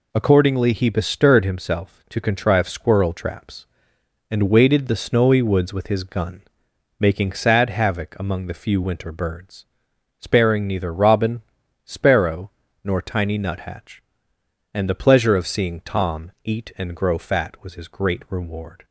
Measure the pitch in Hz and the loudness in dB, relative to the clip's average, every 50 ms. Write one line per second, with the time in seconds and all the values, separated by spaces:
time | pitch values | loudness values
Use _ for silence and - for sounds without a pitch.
0 | _ _ _ 110 - - 147 143 139 139 135 127 120 123 113 - 127 117 104 110 | _ _ _ -2 4 6 6 6 6 4 4 4 2 0 0 2 0 0 0 -2
1 | 101 - - _ 151 139 135 117 95 95 92 90 - - 85 87 85 _ _ _ | -4 -4 -2 _ 4 6 6 6 4 2 -6 -6 -4 -6 -6 -6 -6 _ _ _
2 | _ _ - 113 - 110 98 - - 110 98 92 87 - - - _ 120 110 101 | _ _ -8 -6 -4 -4 -6 -2 2 2 2 2 2 -2 -8 -4 _ 2 2 4
3 | 92 85 90 - - 85 85 82 _ - - - _ _ _ _ _ _ _ _ | 2 0 -2 -6 -8 -8 -8 -8 _ -20 -20 -20 _ _ _ _ _ _ _ _
4 | _ _ _ _ _ _ 110 104 101 95 107 113 127 135 143 147 135 120 117 - | _ _ _ _ _ _ -2 -2 0 4 6 6 6 6 4 0 0 -2 -4 -6
5 | - - - 120 123 131 131 131 120 110 101 95 90 90 95 95 - - 104 95 | -4 -2 0 2 4 4 4 2 2 2 0 0 0 -2 -6 -10 -4 -4 -6 -6
6 | 92 - - 98 85 87 92 - _ _ _ _ _ _ _ _ _ _ _ _ | -6 -6 -6 -6 -6 -6 -10 -16 _ _ _ _ _ _ _ _ _ _ _ _
7 | 104 101 101 - 101 95 - - - 117 110 117 123 117 95 107 113 101 90 85 | 0 0 2 2 -2 -4 -4 -2 2 2 4 4 2 0 -2 -2 -2 -2 -2 -4
8 | 78 - - - 98 98 95 92 92 90 85 - - 110 101 95 87 95 90 - | -10 -12 -10 -10 -6 -6 -4 -6 -6 -8 -10 -8 -4 -2 -2 -2 -2 -4 -6 -8
9 | - 85 80 80 90 82 82 82 92 _ - - _ _ _ _ _ _ _ _ | -10 -14 -8 -6 -6 -6 -8 -10 -16 _ -20 -20 _ _ _ _ _ _ _ _
10 | _ _ _ _ - - - 120 117 110 110 104 104 98 95 92 90 85 82 90 | _ _ _ _ -4 0 2 2 4 2 0 0 -2 -4 -4 -4 -6 -6 -2 2
11 | 101 107 110 104 110 113 120 117 _ _ _ _ _ _ _ _ _ - - - | 4 4 4 4 2 -4 -4 -6 _ _ _ _ _ _ _ _ _ -20 -14 0
12 | - 143 131 113 92 82 80 87 98 - _ _ _ _ _ _ _ 98 95 92 | 2 4 4 4 2 0 -4 -6 -12 -14 _ _ _ _ _ _ _ -4 -4 -4
13 | - - - 110 104 101 104 104 98 92 - - - - 95 - _ - - - | -4 -4 -4 -2 -2 -2 -2 -4 -4 -6 -6 -8 -12 -16 -16 -16 _ -20 -20 -20
14 | _ _ _ _ _ _ _ _ _ _ _ _ _ _ - 104 95 92 92 _ | _ _ _ _ _ _ _ _ _ _ _ _ _ _ -6 -4 -4 -4 -4 _
15 | - 135 135 127 113 113 104 92 90 - - - 95 87 85 82 _ - - 107 | 4 4 4 6 4 2 0 0 0 -4 -6 -6 -6 -6 -6 -10 _ -6 -4 -2
16 | 95 85 80 78 80 87 _ _ _ 113 110 113 - - - - 92 87 85 - | -2 -2 -4 -8 -12 -16 _ _ _ -6 -6 -6 -8 -14 -10 -10 -8 -8 -6 -4
17 | 98 90 85 82 - - 98 87 80 78 - _ - 92 - - 82 - - - | -2 -2 -2 -2 -4 -4 -4 -4 -4 -6 -14 _ -16 -16 -14 -14 -18 -18 -8 -4
18 | 95 95 90 85 - _ 95 90 90 82 80 80 82 80 - _ _ _ | -2 -2 -2 -4 -8 _ -8 -8 -8 -8 -10 -12 -14 -16 -18 _ _ _